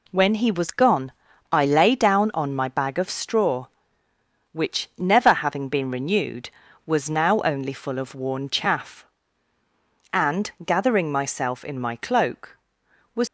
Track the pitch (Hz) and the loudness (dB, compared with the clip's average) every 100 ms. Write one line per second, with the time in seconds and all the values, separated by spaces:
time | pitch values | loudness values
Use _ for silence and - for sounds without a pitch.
0 | _ 185 190 214 233 175 170 - 254 156 | _ 2 2 2 0 0 -4 2 4 4
1 | 131 _ _ _ _ 160 143 147 196 254 | -2 _ _ _ _ 2 4 6 4 4
2 | 220 196 214 - 139 135 131 143 135 135 | 2 4 2 -2 -4 -2 -2 -2 -4 -4
3 | 180 - - 226 190 127 127 _ _ _ | -6 -6 -2 0 2 0 -6 _ _ _
4 | _ _ _ _ _ 160 160 - - - | _ _ _ _ _ -4 -4 -4 -10 -6
5 | 185 220 240 175 147 143 135 139 135 127 | 2 6 6 4 0 -4 -4 -2 -2 -4
6 | 143 202 127 117 - _ - _ - 156 | -2 -2 -2 -8 -14 _ -20 _ -2 -2
7 | 151 156 165 214 - 139 135 131 - 131 | 0 0 2 2 0 -2 -6 -8 -8 -6
8 | 131 135 131 131 135 - 208 175 - - | -8 -6 -4 -4 -4 -2 -2 -2 -6 -20
9 | _ _ _ _ _ _ _ _ _ _ | _ _ _ _ _ _ _ _ _ _
10 | _ - 151 170 208 _ 175 175 240 214 | _ 0 0 -2 -6 _ -2 0 2 0
11 | 160 143 139 - 127 127 - 135 120 117 | 0 -2 -4 -4 -4 -4 -8 -6 -6 -6
12 | - 240 139 - - - _ _ _ _ | -2 0 0 -4 -18 -20 _ _ _ _
13 | _ - 240 | _ -4 -4